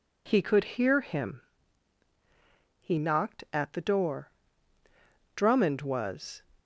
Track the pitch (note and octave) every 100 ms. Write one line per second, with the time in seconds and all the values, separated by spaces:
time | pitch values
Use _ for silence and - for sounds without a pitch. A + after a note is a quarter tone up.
0 | _ _ - G#3 - G#3 - - B3+ C#4
1 | - D3+ G#2 B2 _ _ _ _ _ _
2 | _ _ _ _ _ _ _ _ - D#3+
3 | D#3+ D#3 G#3+ - - D3+ C#3+ - D#3+ G3+
4 | F3 C#3 C#3 _ _ _ _ _ _ _
5 | _ _ _ - G#3 C4 F3 C3+ C#3+ B2+
6 | G#2 F#2+ - - _ _